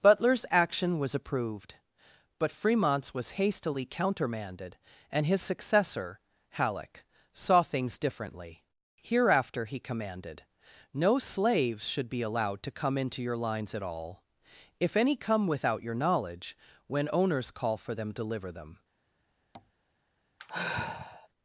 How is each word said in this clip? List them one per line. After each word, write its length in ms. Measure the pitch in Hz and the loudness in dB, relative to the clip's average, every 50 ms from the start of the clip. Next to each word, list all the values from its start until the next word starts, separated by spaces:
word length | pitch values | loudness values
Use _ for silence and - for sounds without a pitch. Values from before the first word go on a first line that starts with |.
Butler's 460 | - 202 208 - 214 247 262 233 - - | 10 8 8 8 6 2 2 2 0 2
action 480 | - 180 170 170 - - 185 175 180 | 4 4 4 4 0 -2 0 0 0
was 160 | 156 139 131 - | 0 0 0 -2
approved, 640 | 135 _ - 143 127 120 113 107 101 - - - _ _ _ _ _ _ - - _ _ _ _ _ | -4 _ -2 -2 -2 0 -2 -4 -8 -12 -18 -20 _ _ _ _ _ _ -20 -20 _ _ _ _ _
but 120 | 160 151 | -4 -4
Fremont's 640 | - - - 214 233 226 190 147 139 143 135 - - | -2 0 2 2 4 4 4 4 4 2 0 -4 -6
was 280 | 127 120 - - - | -6 -6 -6 -2 0
hastily 440 | 196 208 196 - - 170 139 139 127 | 0 0 0 0 -4 -4 -2 -2 -4
countermanded, 920 | - - - 175 190 202 - 160 120 117 110 104 95 92 90 95 90 - _ _ - - - - _ | -6 -4 -2 0 0 0 0 -2 -2 -2 -4 -6 -8 -10 -10 -10 -12 -12 _ _ -20 -20 -20 -16 _
and 160 | - 151 151 | -2 0 2
his 160 | 151 190 185 - | 2 2 0 0
successor, 760 | - 180 - - - - 208 190 - - 113 92 87 98 _ _ _ _ _ _ _ - | -4 -6 -6 -2 2 4 4 4 2 -6 -8 -8 -8 -10 _ _ _ _ _ _ _ -2
Halleck, 500 | - 135 117 101 85 - - _ - _ _ _ _ _ _ _ | 0 0 0 0 -4 -10 -12 _ -20 _ _ _ _ _ _ _
saw 280 | - - - 185 180 | -12 2 6 6 6
things 380 | 170 - - 131 127 123 - - | 6 4 -2 -2 -2 -2 -4 -2
differently. 640 | - 135 - - 110 - - 85 87 85 82 _ _ _ _ _ _ _ _ | -2 -2 -2 -4 -10 -10 -10 -12 -14 -14 -16 _ _ _ _ _ _ _ _
"Hereafter," 720 | _ _ - 233 240 247 208 160 135 127 - - 123 113 | _ _ 0 2 4 6 6 6 4 4 0 -6 -6 -6
he 140 | 107 139 123 | -4 -6 -10
commanded, 640 | - - 120 113 107 98 90 92 90 85 76 - - _ _ _ _ - - - - _ | -6 -4 -4 -4 -4 -6 -8 -10 -10 -12 -12 -14 -18 _ _ _ _ -20 -20 -20 -20 _
"no 280 | - 135 160 196 240 277 | -2 2 4 4 4 4
slaves 680 | - - - 196 196 233 240 175 131 120 110 104 - | 0 -4 -2 0 2 4 4 4 2 2 0 -4 -6
should 220 | - - 147 131 113 | -4 -4 -4 -4 -4
be 140 | 131 120 117 | -4 -2 -2
allowed 400 | 107 110 117 110 101 101 101 - | -2 0 0 0 -2 -2 -4 -8
to 80 | 143 | -10
come 260 | - - - 135 135 | -8 -2 -2 0 0
into 240 | 135 135 127 - - | 0 -2 -2 -4 -4
your 160 | 123 120 120 | -4 -4 -2
lines 380 | 117 117 113 110 110 107 101 - | -2 -2 -2 -2 -2 -4 -6 -6
at 80 | 107 98 | -6 -6
all; 400 | 90 82 80 80 85 95 - _ _ _ _ _ - - - - _ _ _ | -6 -6 -6 -10 -10 -12 -16 _ _ _ _ _ -20 -20 -20 -20 _ _ _
if 180 | 175 170 - | -2 2 2
any 180 | 208 240 269 294 | 2 2 2 0
come 300 | 220 - - 220 220 208 | -2 0 0 2 2 2
without 380 | 180 151 131 - 127 113 - - | 0 0 0 0 0 -2 -2 -4
your 120 | 117 113 | -4 -2
knowledge, 640 | 117 143 175 180 139 104 87 87 85 - - - _ - - - _ _ | 0 2 2 2 2 0 -4 -8 -10 -12 -14 -14 _ -20 -20 -20 _ _
when 200 | - 123 143 143 151 - | -4 -2 -2 -2 0 2
owners 380 | 175 190 190 156 131 120 - | 2 2 4 2 0 -2 -4
call 260 | - - - 113 110 | -6 -2 0 0 0
for 160 | - - - 117 | -2 -4 -6 -6
them 180 | 104 107 107 | -4 -4 -6
deliver 400 | 101 - 113 107 113 107 95 92 | -4 -4 -4 -4 -4 -4 -6 -8
them." 280 | 82 85 78 78 85 - _ _ _ _ _ _ _ _ _ _ _ _ _ _ _ - _ _ _ _ _ _ _ _ _ _ _ _ _ _ _ _ - - - - - - - - - - - - - - - - - _ _ _ | -10 -10 -14 -14 -18 -20 _ _ _ _ _ _ _ _ _ _ _ _ _ _ _ -20 _ _ _ _ _ _ _ _ _ _ _ _ _ _ _ _ -18 -10 -8 -6 -4 -4 -4 -4 -4 -6 -8 -10 -12 -14 -16 -20 -20 _ _ _